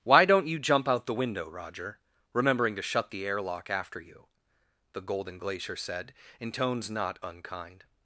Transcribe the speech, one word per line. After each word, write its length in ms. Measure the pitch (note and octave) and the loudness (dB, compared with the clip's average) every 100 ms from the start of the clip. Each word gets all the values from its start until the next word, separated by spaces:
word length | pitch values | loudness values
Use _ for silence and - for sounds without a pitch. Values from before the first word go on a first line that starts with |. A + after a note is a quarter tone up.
"Why 220 | A#2 C#3+ | 10 8
don't 220 | F#3 G3 D#3 | 10 6 4
you 100 | D#3+ | -4
jump 280 | - C#3 C3+ | 4 4 4
out 180 | B2 | 0
the 80 | - | 0
window, 360 | A2+ B2+ F#2+ D#2+ | -2 0 -2 -8
Roger, 500 | E2+ E2 F2 F#2 - _ _ _ | -10 -12 -10 -12 -12 _ _ _
remembering 420 | A#2+ C3+ B2 A#2 | 2 2 4 0
to 60 | G2 | 0
shut 300 | - A#2+ - | -2 -2 -2
the 140 | G2 | -8
airlock 440 | G2 G2+ F#2 F2 - | -4 -4 -4 -6 -4
after 300 | G2 F#2+ - | -4 -4 -12
you?" 280 | - - _ _ _ _ _ _ _ | -14 -20 _ _ _ _ _ _ _
the 80 | - | -10
Golden 360 | F#2+ G2 F#2 F2+ | -4 -4 -4 -6
Glacier 380 | F#2+ F#2 - | -6 -6 -6
said 380 | F#2 - F2+ F2 - - - | -8 -6 -8 -10 -18 -20 -12
in 120 | A#2 | -10
tones 380 | A#2+ B2+ B2 G#2 | -4 -2 -2 -6
not 300 | G#2+ F#2 - | -4 -6 -6
unkind. 600 | F2+ E2+ - F2+ E2+ F2+ - _ | -12 -14 -12 -12 -12 -18 -20 _